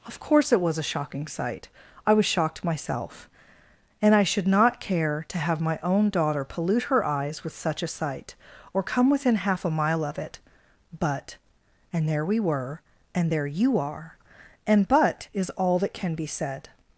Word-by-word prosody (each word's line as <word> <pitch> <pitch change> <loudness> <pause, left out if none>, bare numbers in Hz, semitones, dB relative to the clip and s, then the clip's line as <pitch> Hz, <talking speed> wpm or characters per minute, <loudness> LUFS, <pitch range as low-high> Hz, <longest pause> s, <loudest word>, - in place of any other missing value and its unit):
Of - - -12
course 300 -2 +4
it 235 -6 +5
was 165 -2 0
a 160 - -3
shocking 145 0 -4
sight, - - -6 0.4
I 215 - +8
was 215 -1 +5
shocked 160 -1 0
myself. 165 -4 -5 0.7
And 210 0 +7
I 205 - +6
should 195 0 0
not 225 +5 +5
care 160 -4 -1
to 185 - -6
have 165 0 -1
my 160 0 -1
own 200 +4 +3
daughter 150 -7 0
pollute 180 - -1
her 260 -1 +2
eyes 145 +1 -3
with 160 - -8
such 160 +2 -4
a - - -2
sight, 155 -4 -6 0.4
or 195 - +1
come 250 +7 +3
within 275 -4 +3
half 190 -2 -1
a 175 - -1
mile 155 +1 0
of 145 -1 -5
it; - - -8 0.6
but, - - -4 0.6
and 160 -2 0
there 150 -1 -1
we 215 +6 +1
were, 150 - -2 0.3
and 170 -2 0
there 155 -3 -1
you 220 - +2
are, 155 0 -6 0.5
and 210 -2 +5
"but" 295 +3 +3
is 190 -3 -2
all 180 -1 +1
that 200 - -2
can 175 -4 -4
be 160 -1 -5
said. 135 -2 -6
170 Hz, 185 wpm, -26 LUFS, 155-205 Hz, 0.7 s, I